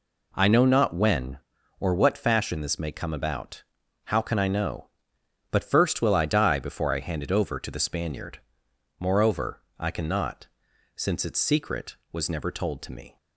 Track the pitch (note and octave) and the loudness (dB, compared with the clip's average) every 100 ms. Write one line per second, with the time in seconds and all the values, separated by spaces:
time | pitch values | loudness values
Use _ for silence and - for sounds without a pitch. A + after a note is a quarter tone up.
0 | _ _ _ - G2+ A2+ C3 C3 C3+ E2+ | _ _ _ 2 6 6 6 4 2 2
1 | G#2+ D2+ B1+ C2+ _ _ _ _ F#2+ F2+ | 2 2 -2 -10 _ _ _ _ 0 4
2 | C3+ - - A2+ - D#2+ D2 - D#2 - | 2 2 0 0 0 -4 -4 -4 -4 -4
3 | D#2+ D2+ D#2 C2 G#1 - _ _ _ _ | -4 -2 -2 -4 -8 -16 _ _ _ _
4 | - A2 - A2 G2 G2+ F#2 G#1+ - _ | -2 -2 0 0 2 0 -2 -6 -14 _
5 | _ _ _ _ _ G#2 - C#3+ F3 - | _ _ _ _ _ -2 4 4 4 2
6 | A2+ F#2 D#2+ G#2+ G#2 D2 C2 - D2+ C2+ | 2 4 4 4 4 2 -2 -4 -2 -2
7 | - D#2 C#2+ G2+ G2+ C2+ - C2+ - E2+ | -4 -6 0 0 0 -4 -6 -6 -4 -4
8 | E2+ F2+ G2 - _ _ _ _ _ _ | -4 -6 -10 -14 _ _ _ _ _ _
9 | F#2 G2 A2 D#2 A1+ - _ _ E2 - | 0 4 4 2 -4 -8 _ _ -4 -2
10 | D#2+ G2 C#2 - - _ _ _ _ - | -2 -2 -2 -6 -20 _ _ _ _ -6
11 | - E2+ F2+ - - D3+ - A#1 - - | -4 -2 -4 -4 0 -2 -2 -8 -8 -20
12 | _ E2 E2 D#2+ F2 - F2 C#2 - A#1+ | _ -6 -4 -4 -4 -4 -4 -4 -10 -12
13 | A1 _ _ | -14 _ _